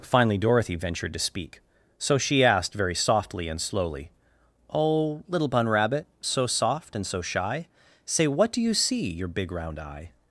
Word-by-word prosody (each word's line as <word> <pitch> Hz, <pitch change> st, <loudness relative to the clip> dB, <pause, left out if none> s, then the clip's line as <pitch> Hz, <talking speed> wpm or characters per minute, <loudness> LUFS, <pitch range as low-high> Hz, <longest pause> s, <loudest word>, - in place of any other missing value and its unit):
Finally 120 Hz, -5 st, +4 dB
Dorothy 110 Hz, -3 st, +2 dB
ventured 85 Hz, -1 st, -5 dB
to -, -, -8 dB
speak, -, -, -4 dB, 0.4 s
so 145 Hz, -, +2 dB
she 135 Hz, +1 st, +4 dB
asked, 90 Hz, -8 st, +4 dB
very 90 Hz, -4 st, -2 dB
softly 85 Hz, +1 st, +1 dB
and 80 Hz, +1 st, -6 dB
slowly, 75 Hz, -6 st, -4 dB, 0.6 s
"Oh, 155 Hz, 0 st, 0 dB
Little 175 Hz, -5 st, 0 dB
Bun 120 Hz, -3 st, +2 dB
Rabbit, 110 Hz, +7 st, +1 dB
so 130 Hz, -4 st, 0 dB
soft 140 Hz, +5 st, 0 dB
and 100 Hz, -3 st, -4 dB
so 95 Hz, 0 st, -4 dB
shy, 155 Hz, -, -3 dB, 0.4 s
Say, 160 Hz, -2 st, +3 dB
what 205 Hz, +11 st, +2 dB
do 245 Hz, -, -1 dB
you 230 Hz, -1 st, +1 dB
see 240 Hz, +3 st, +2 dB
your 90 Hz, +2 st, -7 dB
big, 90 Hz, +1 st, -5 dB
round 80 Hz, -3 st, -8 dB
eye?" 75 Hz, +2 st, -13 dB
110 Hz, 175 wpm, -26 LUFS, -, 0.6 s, Finally